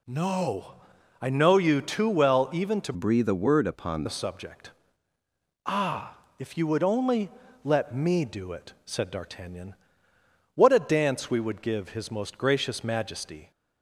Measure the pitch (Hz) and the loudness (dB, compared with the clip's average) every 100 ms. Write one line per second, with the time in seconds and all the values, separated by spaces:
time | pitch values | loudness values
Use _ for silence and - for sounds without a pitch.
0 | - 135 185 185 170 95 - - - _ | -8 -4 -2 0 -2 -4 -8 -20 -20 _
1 | _ _ 123 135 156 196 170 143 139 - | _ _ -2 4 6 6 4 2 0 -2
2 | 220 185 139 131 131 165 196 208 - 87 | 0 4 4 4 2 -2 -2 -2 -4 -4
3 | 101 117 110 95 104 151 98 - 87 80 | 2 2 2 0 2 2 2 -4 -6 -4
4 | 73 - 101 - 80 - - _ _ _ | -4 -4 -8 -8 -16 -16 -20 _ _ _
5 | _ _ _ _ _ _ - 196 185 113 | _ _ _ _ _ _ -4 -2 -2 -4
6 | - - _ _ 135 - 156 151 180 233 | -10 -20 _ _ -10 -4 0 2 2 2
7 | 254 233 196 - - - 135 147 - 123 | 2 0 -2 -10 -20 -10 0 0 0 -2
8 | 165 180 131 104 92 85 - - - - | 0 0 0 -6 -8 -10 -12 -20 -8 -6
9 | 95 92 85 - 90 90 92 - _ _ | -4 -6 -10 -14 -14 -12 -14 -16 _ _
10 | _ _ _ _ _ - 240 254 147 156 | _ _ _ _ _ 4 6 6 2 2
11 | 147 127 - 120 110 101 113 107 95 113 | 2 -2 -2 -2 -2 -4 -4 -4 -6 -10
12 | 104 110 101 - 131 139 - 117 113 113 | -8 -8 -8 -2 0 0 -2 -6 -4 -4
13 | 110 - - 78 78 _ _ _ | -4 -10 -12 -16 -18 _ _ _